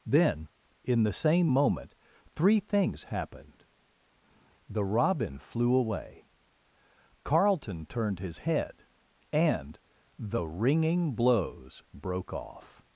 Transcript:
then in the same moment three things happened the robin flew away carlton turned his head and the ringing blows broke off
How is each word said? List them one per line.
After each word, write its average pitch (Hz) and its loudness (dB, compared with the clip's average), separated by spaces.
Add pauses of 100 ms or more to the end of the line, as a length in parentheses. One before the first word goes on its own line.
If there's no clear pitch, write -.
then 110 2 (360)
in 120 2
the 107 2
same 165 2
moment 131 0 (400)
three 202 4
things 151 -2
happened - -8 (1040)
the 101 -2
robin 110 0
flew 120 0
away 104 -2 (1000)
carlton 147 0
turned 104 -2
his 87 -6
head - -2 (480)
and 110 0 (400)
the 101 -2
ringing 156 0
blows 104 0 (100)
broke 90 -6
off - -10 (120)